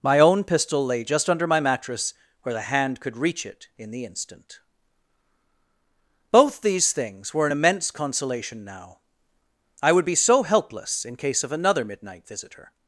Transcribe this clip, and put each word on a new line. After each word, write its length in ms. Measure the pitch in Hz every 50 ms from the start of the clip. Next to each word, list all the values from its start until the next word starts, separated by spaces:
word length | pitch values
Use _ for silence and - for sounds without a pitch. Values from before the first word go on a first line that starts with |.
| -
My 160 | 135 139 147
own 240 | 151 165 190 202 190
pistol 420 | - 170 151 - - 160 143 139
lay 180 | 127 123 120 113
just 260 | 113 147 151 - -
under 160 | 170 160 170
my 140 | 170 160 160
mattress 540 | 147 135 131 120 - - 123 110 - - - _ _ _ _ _ _
where 100 | 127 117
the 80 | 110
hand 380 | 104 92 135 139 135 135 127 -
could 180 | - 131 113
reach 280 | 117 143 175 - - -
it 220 | 101 - _ - _ _
in 140 | - 110 107
the 140 | 113 127 123
instant. 540 | 101 90 - - - - - _ _ - - _ _ _ _ _ _ _ _ _ _ _ _ _ _ _ _ _ _ _ _ _ _ _ _ _ _ _ _ _ _ _ _ _ _
Both 300 | - 233 285 285 - -
these 300 | - 208 190 185 - -
things 420 | - 151 123 107 98 98 101 - -
were 120 | 156 151
an 80 | 147
immense 400 | 147 147 151 170 190 190 - -
consolation 720 | - - 151 139 127 - 143 131 127 120 104 - 117 110 101
now. 360 | 101 95 92 80 - - _ _ _ _ _ _ _ _ _ _ _ _ _ _ _ _ -
I 100 | - 151
would 140 | 170 185 165
be 100 | 175 170
so 280 | - - - 240 269 226
helpless 600 | 156 208 214 - - 110 - - - - - -
in 100 | 120 123
case 280 | - - 139 127 - -
of 80 | 123
another 320 | 147 160 180 190 202 151 113
midnight 440 | 104 101 _ - 98 92 87 _
visitor. 440 | - 107 - - 95 - - - - _ _ _